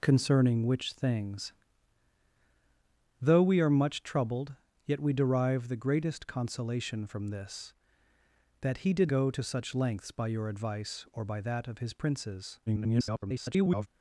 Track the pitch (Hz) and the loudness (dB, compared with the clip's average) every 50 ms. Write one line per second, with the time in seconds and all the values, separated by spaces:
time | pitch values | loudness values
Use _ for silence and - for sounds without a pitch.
0 | - - 135 127 - - 139 135 127 123 117 117 113 120 127 127 - - - - | 4 4 4 4 4 4 4 6 6 4 4 2 2 0 0 -2 -4 -10 -6 -2
1 | - 127 120 110 101 98 98 101 - - _ _ _ _ _ _ _ _ _ _ | -2 0 0 0 -2 -6 -8 -10 -12 -14 _ _ _ _ _ _ _ _ _ _
2 | _ _ _ _ _ _ _ _ _ _ _ _ _ _ _ _ _ _ _ _ | _ _ _ _ _ _ _ _ _ _ _ _ _ _ _ _ _ _ _ _
3 | _ _ _ _ 127 143 165 175 185 185 190 175 160 151 143 139 143 151 - - | _ _ _ _ 4 6 8 8 8 6 6 4 6 6 6 6 4 2 -2 -6
4 | _ - - 151 123 113 120 123 143 139 135 _ _ _ _ _ _ - 143 143 | _ -2 -2 -2 0 0 -4 -6 -6 -10 -14 _ _ _ _ _ _ -4 -4 0
5 | 147 147 135 127 139 127 131 127 127 127 131 131 120 120 127 113 117 131 143 156 | 0 0 2 2 2 2 4 2 2 2 0 -2 -2 -6 -8 -4 -2 0 0 0
6 | 156 165 147 - - - - 127 123 117 - - 120 117 120 120 - - - 107 | 0 -2 -6 -6 -12 -8 -6 -6 -4 -4 -4 -6 -6 -4 -4 -4 -4 -6 -6 -6
7 | 107 104 - 104 104 104 104 101 98 98 - - - - _ _ _ _ _ _ | -8 -8 -8 -8 -6 -6 -6 -8 -10 -12 -14 -14 -14 -16 _ _ _ _ _ _
8 | _ _ _ _ _ _ _ _ _ _ _ _ - 131 127 - - 190 190 170 | _ _ _ _ _ _ _ _ _ _ _ _ -4 -4 -4 0 0 0 2 4
9 | 190 147 139 131 135 135 - - 120 - - 127 120 - - 127 131 123 107 95 | 2 4 4 2 2 2 0 -2 -6 -4 -6 -6 -6 -4 -2 0 0 0 -2 -4
10 | - - - - 117 110 113 110 107 107 104 101 110 110 104 107 104 - - - | -8 -10 -8 -6 -4 -2 -2 -4 -4 -6 -6 -6 -6 -6 -6 -6 -8 -8 -10 -12
11 | - _ _ 117 110 101 107 104 101 120 120 120 117 127 110 - 123 113 - - | -14 _ _ -8 -6 -4 -4 -4 -4 -4 -4 -4 -6 -8 -8 -6 -8 -8 -6 -2
12 | - 151 143 - - 110 98 95 - - - _ _ 110 110 107 107 113 113 120 | 0 0 0 -2 -4 -8 -8 -10 -12 -14 -18 _ _ 0 0 2 2 4 4 4
13 | - - 104 - - 98 131 131 - - - 190 196 175 180 123 104 - _ _ | 2 2 -4 -4 -4 -6 -6 -6 -6 0 2 2 4 4 2 0 -2 -6 _ _